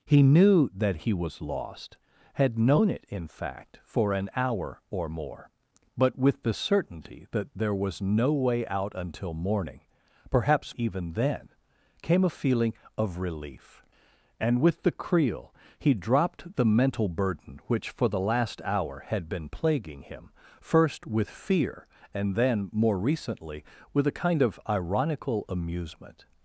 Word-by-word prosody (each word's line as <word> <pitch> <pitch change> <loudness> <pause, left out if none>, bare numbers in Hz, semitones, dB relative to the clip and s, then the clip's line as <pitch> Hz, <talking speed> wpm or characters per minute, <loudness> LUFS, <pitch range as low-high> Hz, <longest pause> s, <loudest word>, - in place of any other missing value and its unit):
He 145 -1 +8
knew 165 - +8
that 95 -3 0
he 110 +7 -1
was 85 -4 -5
lost - - -8 0.4
had 130 -5 +2
known 140 - +5
it, - - -5
in 90 -5 -7
fact, - - -10
for 105 -3 0
an 100 0 -2
hour 125 -7 -2
or 85 -3 -4
more, 80 0 -9 0.5
but 130 +1 +3
with 135 +1 +2
the 115 - +1
certainty 155 - -2
that - - -3
there 105 -2 -1
was 100 -1 -3
no 110 +9 +2
way 125 -4 +1
out 100 +1 -3
until 90 0 -7
morning, 95 +1 -3 0.5
perhaps 140 +3 +2
even 95 -8 -4
then, - - -1 0.5
came 180 +3 +4
a 180 - +3
feeling 120 -7 +1 0.2
of 100 -5 -2
relief, 75 -7 -8 0.6
and 120 +3 +2
with 170 0 +3
the 180 - +4
creel, 155 - 0 0.3
he 140 - +4
dropped 140 - 0
the 125 - +3
mental 115 0 +3
burden 95 0 -4
which - - -1
for - - +1
the 95 -2 -2
last 115 +3 0
hour - - -2
had 80 - -4
been 80 -3 -6
plaguing 85 - -2
him, - - -15 0.3
first 160 -3 +2
with 110 -1 -1
fear 180 -9 -2 0.3
and 100 -1 -2
then 115 -5 +2
more 110 -2 +2
recently 95 - -3 0.3
with 145 0 +2
a 145 - +3
kind 175 -4 +1
of 120 -5 +1
ironical 110 - -1
amusement. 85 -3 -7
110 Hz, 150 wpm, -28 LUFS, 95-135 Hz, 0.6 s, He